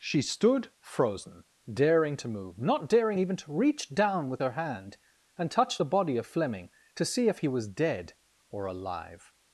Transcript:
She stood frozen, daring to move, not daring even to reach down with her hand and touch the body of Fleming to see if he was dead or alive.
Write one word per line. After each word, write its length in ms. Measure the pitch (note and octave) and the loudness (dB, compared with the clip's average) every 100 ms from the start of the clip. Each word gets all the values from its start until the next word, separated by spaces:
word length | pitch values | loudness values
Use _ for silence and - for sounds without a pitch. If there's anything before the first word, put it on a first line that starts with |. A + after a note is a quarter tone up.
She 200 | - D#3 | 0 0
stood 460 | - - A3 C4+ - _ | 0 2 4 4 -2 _
frozen, 640 | - - A#2+ F#2+ - F2 _ _ - | -8 2 2 0 -12 -20 _ _ -10
daring 460 | G#2+ D3 E3 D3+ C#3 | 2 4 6 2 -2
to 100 | B2 | -6
move, 300 | G#2+ F#2+ F2+ | -6 -8 -4
not 320 | C#3+ D4 - | 0 0 4
daring 300 | A#3 A3 G3 | 4 4 0
even 180 | F#3 | 0
to 160 | F#3 - | -2 -4
reach 420 | D3 C#4+ D4 - | 2 2 0 -4
down 360 | C3+ G#3 F#3+ C3+ | 0 2 2 -2
with 120 | C3 | -2
her 100 | C3 | -2
hand 480 | B2 E3 G#2 G2 - _ _ _ - | -2 -6 -6 -10 -18 _ _ _ -6
and 120 | E3+ | 0
touch 280 | - B3+ - | 2 0 0
the 80 | |
body 320 | D3+ F#3+ F3+ A#2 | 0 2 2 -2
of 100 | A2+ | -2
Fleming 440 | E3+ D3+ G2+ F2 _ _ - | -2 0 -2 -10 _ _ -4
to 80 | |
see 240 | E3+ - A#3 | -2 2 2
if 100 | - | 2
he 80 | D3 | 0
was 220 | B2+ G#2+ | 0 -4
dead 460 | F#2+ D#3+ G#2+ E2+ - _ _ _ | -2 0 0 -8 -18 _ _ _
or 160 | G#2 G2 | -6 -6
alive. 680 | F#2 F#2 F2 E2+ F2 - _ _ | -6 -6 -8 -10 -18 -20 _ _